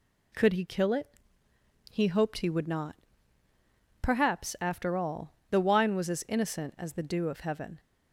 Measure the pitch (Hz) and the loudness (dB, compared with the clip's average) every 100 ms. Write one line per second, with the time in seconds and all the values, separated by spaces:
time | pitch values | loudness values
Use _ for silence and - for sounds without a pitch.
0 | _ _ _ - 220 180 180 - 196 254 | _ _ _ 2 2 2 -4 0 2 0
1 | - _ _ _ _ _ _ _ - - | -4 _ _ _ _ _ _ _ -10 0
2 | 208 190 220 - 180 160 160 160 151 - | 2 2 0 0 -2 -2 -2 -4 -6 -12
3 | _ _ _ _ _ _ _ _ _ _ | _ _ _ _ _ _ _ _ _ _
4 | - 247 277 175 - - 180 180 180 180 | 0 4 2 2 -6 -4 -4 -2 -2 -2
5 | 170 160 160 _ _ 196 185 208 220 190 | -2 -6 -12 _ _ 2 4 4 4 0
6 | 170 170 - 226 214 - 147 - 127 175 | -2 -4 -2 -2 -2 -4 -8 -8 -8 -8
7 | 151 175 165 139 165 151 135 160 _ _ | -4 -2 -2 -4 -6 -6 -10 -14 _ _
8 | _ | _